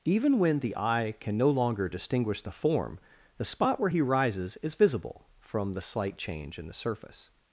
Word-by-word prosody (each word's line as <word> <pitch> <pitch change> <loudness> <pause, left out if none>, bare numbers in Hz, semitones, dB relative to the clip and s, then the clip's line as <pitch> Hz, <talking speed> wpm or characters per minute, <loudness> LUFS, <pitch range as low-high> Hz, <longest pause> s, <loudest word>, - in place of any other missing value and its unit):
Even 225 - +4
when 160 -5 +4
the 120 -7 -4
eye 115 -1 0
can 105 -1 -3
no 130 +5 +6
longer 120 -8 +1
distinguish 105 +4 -2
the - - -10
form, - - -1 0.4
the - - -4
spot 265 - +2
where 195 - +2
he 175 -3 +2
rises 125 -9 +1
is 155 0 -5
visible, 205 +4 +2
from 100 -3 -4
the 95 - -5
slight 100 -1 -3
change 75 -3 -8
in - - -11
the - - -13
surface. - - -7
120 Hz, 190 wpm, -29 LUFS, 100-155 Hz, 0.4 s, no